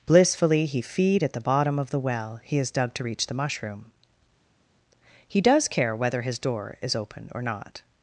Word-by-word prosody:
Blissfully 170 -2 +6
he 140 -5 -3
feed 190 - +2
at 135 - -1
the 120 - -6
bottom 145 +4 +2
of 140 -2 -3
the 145 - -1
well 115 -4 -4
he 145 +4 -2
has 135 -3 -1
dug 125 -3 -1
to 135 - -4
reach 115 -4 -2
the - - -7
mushroom. 115 -6 -5 1.4
He 200 - +1
does 280 +8 +6
care 110 -2 0
whether 125 +1 -1
his 125 -1 -4
door 115 -6 -5
is 125 - 0
open 110 -2 -8
or 120 - -7
not. 115 -4 -7
130 Hz, 195 wpm, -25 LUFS, 115-150 Hz, 1.4 s, Blissfully